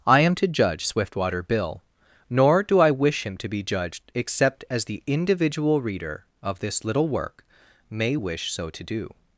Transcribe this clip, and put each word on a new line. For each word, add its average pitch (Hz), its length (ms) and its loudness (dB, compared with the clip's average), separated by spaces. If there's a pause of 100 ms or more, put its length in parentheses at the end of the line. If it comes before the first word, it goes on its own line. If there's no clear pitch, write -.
I 131 160 6
am 175 140 4
to 196 120 0
judge 104 400 0
Swiftwater 92 560 -2
Bill, 98 400 -4 (460)
nor 139 340 4
do 196 160 4
I 160 120 8
wish 143 340 0
him 95 120 -8
to 110 120 -8
be 101 120 -2
judged 92 540 -6
except - 540 0
as 120 160 -2
the - 200 -8
individual 151 760 0
reader 90 440 -6 (160)
of 98 180 -6
this - 240 -4
little 127 240 0
work - 380 -6 (440)
may 113 260 -2
wish 92 360 -4
so 85 180 -6
to - 140 -14
do. 110 300 -6 (240)